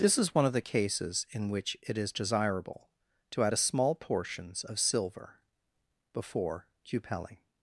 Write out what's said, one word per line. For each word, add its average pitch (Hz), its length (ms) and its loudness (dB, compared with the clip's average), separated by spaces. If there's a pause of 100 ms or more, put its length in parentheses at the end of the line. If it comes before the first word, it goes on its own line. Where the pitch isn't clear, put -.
This 202 160 6
is 202 160 2
one 139 140 6
of 123 60 2
the 123 80 2
cases 101 680 -2
in 104 200 -4
which 101 340 -4
it 117 120 -4
is 104 160 -2
desirable 104 800 -2 (400)
to - 140 2
add 107 100 4
a 110 60 0
small 135 380 2
portions 90 680 -6
of 110 160 -6
silver - 640 -2 (720)
before 90 560 -4 (160)
cupelling. 98 540 -6 (240)